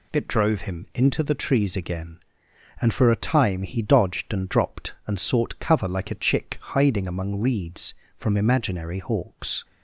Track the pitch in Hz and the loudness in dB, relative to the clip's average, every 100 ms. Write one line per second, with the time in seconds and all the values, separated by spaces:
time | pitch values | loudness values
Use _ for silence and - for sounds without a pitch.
0 | _ 151 - 117 107 107 - 85 - - | _ -6 0 0 2 0 -4 -8 -8 0
1 | 135 - 147 143 - 120 101 95 - 85 | 2 2 -2 0 2 2 2 0 -2 -6
2 | 82 82 _ _ _ _ - - 120 - | -8 -16 _ _ _ _ -20 -2 0 4
3 | 123 113 - 156 113 92 98 120 104 135 | 2 4 2 2 2 0 -4 -6 4 4
4 | 95 - - 101 95 120 90 - - - | 4 -2 -4 -4 0 0 0 -6 -12 -10
5 | - 101 - 120 117 - - 156 95 92 | -2 2 4 4 -2 -6 0 0 0 -4
6 | - - - 131 - - - 135 143 107 | -6 -4 -2 -2 -4 -12 -4 2 2 2
7 | 92 90 98 101 120 117 85 85 - - | -2 -4 -4 -2 -2 -2 -6 -2 -2 -2
8 | _ _ - 101 107 127 - 90 82 95 | _ _ -2 0 2 0 -2 -4 -6 -6
9 | - 104 - _ - - - _ | -4 -4 -4 _ -2 0 -6 _